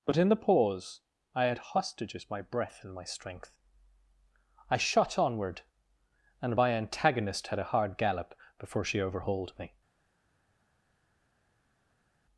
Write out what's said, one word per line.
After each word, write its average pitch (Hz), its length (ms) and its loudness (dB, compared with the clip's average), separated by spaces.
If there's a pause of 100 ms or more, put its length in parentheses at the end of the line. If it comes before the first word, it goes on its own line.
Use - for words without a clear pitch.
But 139 120 2
in 180 120 6
the 220 60 8
pause 117 640 2 (340)
I 127 100 2
had 123 140 0
hostages - 680 -6
my 101 120 -4
breath 113 420 -4
and 98 100 -12
my 90 100 -12
strength. - 540 -12 (1120)
I 131 80 2
shot - 420 2
onward, 110 420 0 (800)
and 120 160 0
my 123 160 6
antagonist 110 760 0
had 101 100 -2
a 95 120 -4
hard 104 260 0
gallop 95 360 -2 (260)
before 104 260 -4
she - 160 0
overhauled 95 580 -4
me. 87 160 -12 (2750)